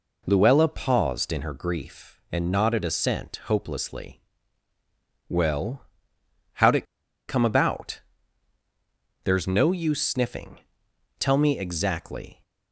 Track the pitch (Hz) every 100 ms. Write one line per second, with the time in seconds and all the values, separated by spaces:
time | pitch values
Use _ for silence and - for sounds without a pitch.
0 | _ _ - 98 107 143 156 - - 123
1 | 73 60 - 76 76 69 87 85 65 -
2 | - _ _ 85 87 98 110 113 85 -
3 | 127 90 - - - 107 - 69 - 62
4 | 50 - _ _ _ _ _ _ _ _
5 | _ _ _ 87 80 73 95 131 - _
6 | _ _ _ _ _ - 113 127 - _
7 | _ _ - 131 117 120 165 - - -
8 | _ _ _ _ _ _ _ _ _ _
9 | _ _ 98 92 92 95 147 185 165 147
10 | - 127 120 - - - _ _ _ _
11 | _ _ - 139 151 107 92 82 95 85
12 | - 60 52 - _ _ _